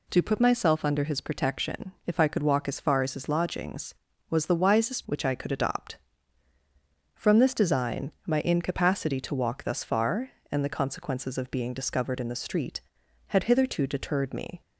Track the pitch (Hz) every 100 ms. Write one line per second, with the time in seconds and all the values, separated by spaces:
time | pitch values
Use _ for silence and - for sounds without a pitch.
0 | _ 180 - 214 240 247 170 156 147 143
1 | 143 143 - 147 135 139 - - 185 _
2 | - - 151 - 147 143 139 - - 135
3 | 131 139 - 151 170 - 73 - - -
4 | _ _ _ 160 - 170 185 214 220 -
5 | - 147 135 127 131 135 127 - - -
6 | _ _ _ _ _ _ _ _ _ _
7 | _ _ 208 214 254 - 180 139 120 120
8 | 139 _ - 151 - 175 175 - 180 196
9 | 151 131 - 131 120 123 - 123 - 113
10 | 113 190 262 _ _ 147 139 - 139 -
11 | - 131 - 135 127 131 120 127 - 135
12 | 123 127 117 120 - 175 123 - _ _
13 | _ _ _ 196 208 240 262 - 135 139
14 | - 143 135 120 - - _